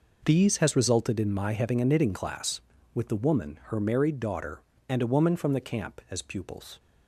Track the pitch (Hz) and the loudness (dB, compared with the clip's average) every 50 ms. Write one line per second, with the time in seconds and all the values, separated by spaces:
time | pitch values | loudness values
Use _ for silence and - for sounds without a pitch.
0 | _ _ _ _ - - 156 170 196 202 - - 165 147 - 139 117 120 120 117 | _ _ _ _ 2 4 4 6 4 4 4 2 2 2 4 2 4 4 4 2
1 | - - 110 110 110 104 101 98 98 104 107 101 120 110 123 120 123 131 151 160 | 2 0 -2 0 0 0 0 -2 -2 -2 -2 -2 -2 0 0 0 2 2 2 4
2 | 160 107 90 - - 73 71 - - - - - _ _ _ _ _ _ _ 120 | 2 0 0 -4 -6 -8 -8 -6 -6 -8 -8 -8 _ _ _ _ _ _ _ -6
3 | 110 - 117 101 110 151 165 117 78 73 73 - - - 113 107 104 107 117 131 | -2 -2 -2 0 2 2 2 2 -2 -4 -12 -14 -10 -6 -4 -2 0 0 2 2
4 | 143 156 151 127 113 107 92 80 - 76 76 - _ _ _ _ _ - 131 123 | 2 0 0 -2 -4 -4 -4 -4 -6 -8 -12 -14 _ _ _ _ _ -4 -2 -2
5 | 123 113 127 143 160 170 175 170 - 147 139 131 - - - 110 90 - - - | 0 2 2 4 4 4 2 0 0 0 0 -2 -2 -4 -6 -6 -6 -8 -12 -18
6 | - _ 98 92 - - - 101 87 - - - - - - - _ _ _ _ | -14 _ -10 -10 -10 -8 -10 -10 -8 -8 -14 -14 -14 -18 -20 -20 _ _ _ _
7 | _ | _